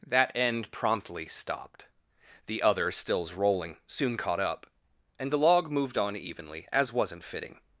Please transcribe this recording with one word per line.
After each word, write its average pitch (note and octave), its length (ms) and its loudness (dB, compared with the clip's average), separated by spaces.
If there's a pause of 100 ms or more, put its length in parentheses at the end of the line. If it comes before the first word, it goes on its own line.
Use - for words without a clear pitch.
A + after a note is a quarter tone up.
That B2+ 300 2
end A#2 360 0
promptly F#2+ 560 -2
stopped; - 580 -10 (640)
the A2 140 -4
other, F2+ 300 4
stills F2+ 400 -2
rolling, F2+ 460 0 (100)
soon B2 300 -2
caught F2+ 240 -2
up; F2 260 -4 (500)
and C3+ 140 -4
the D3 60 2
log D#3+ 340 6
moved C#3 260 0
on G2+ 200 0
evenly, D#2+ 540 -10
as C3+ 200 2
wasn't G2 320 0
fitting. - 380 -10 (180)